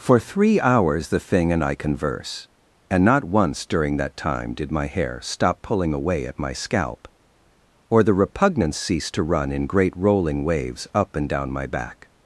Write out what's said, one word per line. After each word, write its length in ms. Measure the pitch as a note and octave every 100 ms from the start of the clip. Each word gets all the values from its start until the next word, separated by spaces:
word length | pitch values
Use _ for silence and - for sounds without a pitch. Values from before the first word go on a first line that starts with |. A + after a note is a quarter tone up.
For 180 | - B2
three 400 | - G3 G#3+ G3+
hours 500 | B2+ B2+ E2+ D#2 D2+
the 100 | F2
thing 320 | - F#2+ E2+
and 120 | E2+
I 120 | C#2+
converse, 720 | C#2+ D#2 C#2 D2+ A#1+ - - - _ _ _ _
and 160 | F#2+
not 180 | G2 C#3
once 440 | E2 G#2 F2 - -
during 300 | F2 D2 C#2+
that 200 | C#2 -
time 380 | D#2+ B1+ A#1+
did 160 | A#1+ D2
my 160 | D2+ C#2+
hair 320 | F#2+ C2+ B1
stop 400 | - - F#2+ -
pulling 320 | - G#2+ E2+
away 320 | C#2+ D#2 E2
at 140 | B1 -
my 140 | C#2+
scalp, 540 | C2+ - G#2+ C2+ A1 - _ _ _ _ _ _ _ _
or 140 | A2+
the 140 | G#2+
repugnance 600 | F#2+ F#2+ - G3 D3+ D#2+ -
cease 340 | - E2 -
to 100 | -
run 300 | D#2 E2 C#2
in 160 | C#2 C#2+
great 280 | G2 F#2
rolling 480 | F2 G2+ G2+ D#2+ C#2+
waves 440 | C#2+ D#2+ B1+ B1 -
up 200 | G#2+ G2
and 140 | D2+ C#2+
down 220 | C#2+ C2+
my 160 | C2+ C2+
back. 420 | C2+ A#1+ - - _